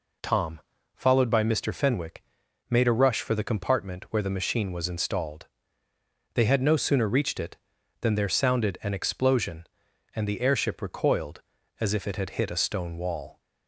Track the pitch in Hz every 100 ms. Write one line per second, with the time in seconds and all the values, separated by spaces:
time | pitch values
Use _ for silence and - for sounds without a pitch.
0 | _ _ - 110 82 80 _ _ _ _
1 | 131 131 123 113 110 110 - - 139 104
2 | 82 - _ _ _ _ _ 120 120 113
3 | 131 - - 107 - 107 - 127 98 92
4 | - 110 98 98 - 120 98 87 85 85
5 | - 98 80 78 - _ _ _ _ _
6 | _ _ _ - 110 135 135 156 - 139
7 | 107 107 - - 87 - _ _ _ _
8 | 117 104 101 - 131 127 107 - 107 98
9 | - - 131 131 98 82 82 _ _ _
10 | _ - 104 101 127 139 - - 98 -
11 | 147 104 73 - _ _ _ _ 107 101
12 | - 101 95 - 107 87 - 98 87 82
13 | 90 82 71 - _ _